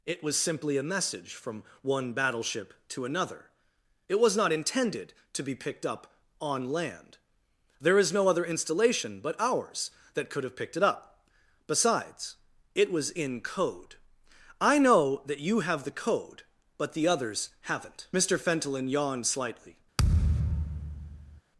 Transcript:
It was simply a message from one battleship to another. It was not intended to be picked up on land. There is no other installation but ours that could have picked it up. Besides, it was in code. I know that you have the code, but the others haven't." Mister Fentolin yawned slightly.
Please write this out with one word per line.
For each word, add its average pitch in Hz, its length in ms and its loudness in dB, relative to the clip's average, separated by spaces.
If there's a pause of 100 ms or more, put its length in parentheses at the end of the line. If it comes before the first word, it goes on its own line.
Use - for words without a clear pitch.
It 170 180 -6
was 147 140 0
simply 151 400 -2
a 131 60 0
message 156 520 -6
from 107 280 -10 (180)
one 135 320 -2
battleship 117 600 -2 (160)
to 127 160 -6
another. 139 400 -4 (640)
It 202 100 2
was 226 160 6
not 196 160 4
intended 156 640 0 (200)
to 151 100 -6
be 131 120 -4
picked - 300 -8
up - 260 -6 (280)
on 131 320 -2
land. 143 460 -6 (640)
There 180 200 6
is 170 140 4
no 196 140 4
other 175 180 4
installation 165 760 0
but - 180 -4
ours 220 520 -2 (220)
that 143 160 -4
could 143 140 -4
have 123 120 -8
picked - 220 -6
it 170 60 4
up. - 360 0 (480)
Besides, 151 680 0 (400)
it 202 160 4
was 156 180 0
in 131 320 -6
code. 110 540 -4 (640)
I 262 200 4
know 175 460 6
that 143 140 -4
you 190 220 0
have 156 220 -2
the 143 80 -6
code, - 520 -4 (340)
but 147 160 -4
the 160 140 2
others 127 420 -2 (120)
haven't." - 500 -8
Mister 180 260 2
Fentolin 139 520 -2
yawned 135 380 0
slightly. 117 540 -6 (1800)